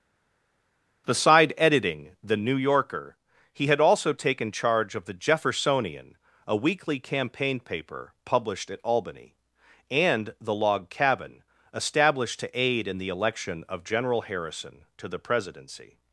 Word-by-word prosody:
Beside 155 Hz, 0 st, +7 dB
editing 105 Hz, -, +2 dB
the 110 Hz, -, 0 dB
"New 120 Hz, +6 st, -1 dB
Yorker," 135 Hz, 0 st, 0 dB, 0.4 s
he 145 Hz, -, -2 dB
had 145 Hz, -1 st, +4 dB
also 155 Hz, -1 st, +5 dB
taken 120 Hz, -7 st, -2 dB
charge 110 Hz, -3 st, 0 dB
of 105 Hz, -, -7 dB
the 105 Hz, -, -10 dB
"Jeffersonian," 135 Hz, -, -1 dB, 0.3 s
a 105 Hz, -, +1 dB
weekly 160 Hz, -, -1 dB
campaign 135 Hz, 0 st, -3 dB
paper -, -, -10 dB
published -, -, -2 dB
at -, -, -10 dB
Albany, 115 Hz, 0 st, -3 dB, 0.6 s
and 110 Hz, 0 st, +2 dB
the 110 Hz, -1 st, -3 dB
"Log 105 Hz, -4 st, 0 dB
Cabin," -, -, -1 dB, 0.3 s
established 150 Hz, -6 st, +2 dB
to -, -, -8 dB
aid 125 Hz, -4 st, +1 dB
in 95 Hz, -, -5 dB
the 95 Hz, 0 st, -6 dB
election 95 Hz, -4 st, -4 dB
of 90 Hz, -3 st, -9 dB
General 115 Hz, 0 st, -1 dB
Harrison -, -, -9 dB
to -, -, -12 dB
the -, -, -7 dB
Presidency. 65 Hz, -2 st, -6 dB
120 Hz, 135 wpm, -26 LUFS, 105-140 Hz, 0.6 s, Beside